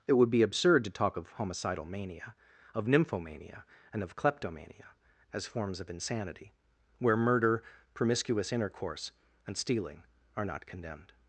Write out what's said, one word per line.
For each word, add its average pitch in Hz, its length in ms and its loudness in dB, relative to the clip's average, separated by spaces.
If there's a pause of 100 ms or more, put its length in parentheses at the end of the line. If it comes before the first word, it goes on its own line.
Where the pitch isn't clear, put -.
It 143 60 4
would 123 160 8
be 117 120 4
absurd 127 440 4
to 101 40 -4
talk 98 280 -2
of 85 160 -8
homicidal 92 540 -4
mania, 92 480 -10 (400)
of 107 120 -4
nymphomania, 101 760 0 (280)
and 110 100 -4
of 92 140 -10
kleptomania, 85 720 -4 (460)
as 104 140 -6
forms 98 340 -6
of 90 100 -12
insanity, 90 640 -8 (460)
where 117 180 4
murder, 113 460 4 (320)
promiscuous 117 580 0
intercourse, 98 600 -4 (340)
and 101 100 -10
stealing 85 480 -4 (320)
are 107 80 -2
not 82 220 -6
condemned. 80 460 -14 (160)